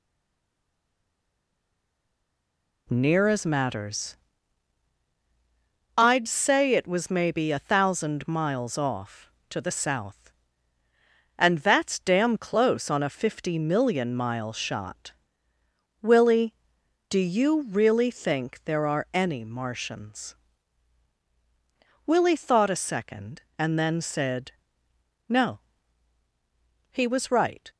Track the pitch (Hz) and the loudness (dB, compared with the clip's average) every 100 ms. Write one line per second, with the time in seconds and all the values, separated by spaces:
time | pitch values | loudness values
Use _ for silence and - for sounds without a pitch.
0 | _ _ _ _ _ _ _ _ _ _ | _ _ _ _ _ _ _ _ _ _
1 | _ _ _ _ _ _ _ _ _ _ | _ _ _ _ _ _ _ _ _ _
2 | _ _ _ _ _ _ _ _ - 123 | _ _ _ _ _ _ _ _ -4 0
3 | 139 180 208 208 170 147 127 113 104 107 | 2 2 2 0 0 0 -2 -4 -8 -8
4 | - - _ _ _ _ _ _ _ _ | -10 -14 _ _ _ _ _ _ _ _
5 | _ _ _ _ _ _ _ _ _ - | _ _ _ _ _ _ _ _ _ 4
6 | 233 254 226 - - 277 277 208 - 180 | 4 4 0 -2 2 4 4 2 0 -4
7 | - 180 175 165 156 147 - 196 190 180 | -2 0 0 0 -2 -4 0 2 2 0
8 | 151 147 - 160 156 131 120 - 143 101 | -4 -6 -4 -2 -2 -4 -6 -4 -2 -4
9 | 98 - - _ _ - 165 - 160 135 | -10 -20 -20 _ _ -8 -6 -4 -4 -4
10 | 101 - _ _ _ _ _ _ _ _ | -6 -16 _ _ _ _ _ _ _ _
11 | _ _ _ - 175 165 202 254 339 - | _ _ _ 2 2 4 4 2 2 -6
12 | - 185 233 220 - 214 247 120 - 147 | 2 4 4 -2 -2 2 2 0 -2 -2
13 | 143 - 220 - 185 165 156 190 262 147 | -2 -2 -4 -4 -4 -2 0 2 2 0
14 | 120 123 123 117 110 113 - 120 92 - | -2 -2 -2 -4 -6 -8 -6 -6 -8 -14
15 | - _ _ _ _ _ _ _ _ _ | -20 _ _ _ _ _ _ _ _ _
16 | 214 233 240 226 226 _ _ _ _ _ | 4 6 6 4 0 _ _ _ _ _
17 | _ 196 185 190 277 311 262 190 220 233 | _ 0 0 0 2 0 0 2 4 4
18 | 247 - - 139 123 - - 151 151 147 | 0 -2 -2 -2 -4 -10 -4 -2 0 -2
19 | - 185 185 135 110 120 127 123 - 117 | -2 -2 -2 -4 -8 -8 -8 -8 -10 -10
20 | 104 - - - _ _ _ _ _ _ | -14 -16 -18 -18 _ _ _ _ _ _
21 | _ _ _ _ _ _ _ _ _ _ | _ _ _ _ _ _ _ _ _ _
22 | - 339 349 311 - 233 202 180 - 139 | 0 2 4 0 2 2 4 -2 -4 -6
23 | - 107 101 139 _ - 160 160 160 165 | -8 -14 -14 -16 _ -4 0 2 0 -2
24 | 156 - 135 127 127 _ _ _ _ _ | -4 -4 -2 -4 -8 _ _ _ _ _
25 | _ _ _ 247 233 104 _ _ _ _ | _ _ _ 0 0 -6 _ _ _ _
26 | _ _ _ _ _ _ _ _ _ - | _ _ _ _ _ _ _ _ _ -4
27 | 247 254 - 240 151 - - | -2 -2 0 2 2 -4 -20